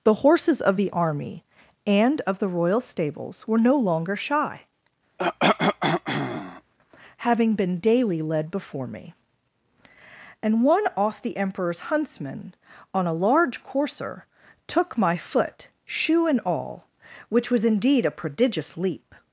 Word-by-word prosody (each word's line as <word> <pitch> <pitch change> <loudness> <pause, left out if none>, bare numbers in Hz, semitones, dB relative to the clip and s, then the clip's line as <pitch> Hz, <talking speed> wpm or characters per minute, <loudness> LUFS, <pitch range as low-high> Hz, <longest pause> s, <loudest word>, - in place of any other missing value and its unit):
The 220 -2 +6
horses 305 +4 +4
of 195 0 +2
the 200 -3 0
army 170 +2 -3 0.4
and 215 +8 +3
of 190 0 -3
the 210 - -1
royal 175 +4 +1
stables 165 - -7
were 225 +1 +2
no 245 +4 +5
longer 185 - 0
shy, 295 +8 -2 2.5
having 230 -2 +2
been 180 -4 -1
daily 220 -6 +2
led 155 0 -3
before 145 -10 -7
me; 170 +11 -14 1.3
and 220 +2 +2
one 340 +9 +5
off 210 +2 -1
the 235 - -6
Emperor's 190 -3 -3
huntsmen, 210 - -5 0.4
on 190 -2 0
a 165 - -1
large 245 - +2
courser, 280 +2 -5 0.4
took 345 -6 0
my 175 -5 +3
foot, - - -3 0.2
shoe 330 +1 +2
and 285 -6 +3
all, - - -4 0.4
which 240 +2 +1
was 240 -2 +2
indeed 230 +4 +3
a - - +2
prodigious 160 - -2
leap. 180 -1 -5
205 Hz, 130 wpm, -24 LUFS, 175-245 Hz, 2.5 s, The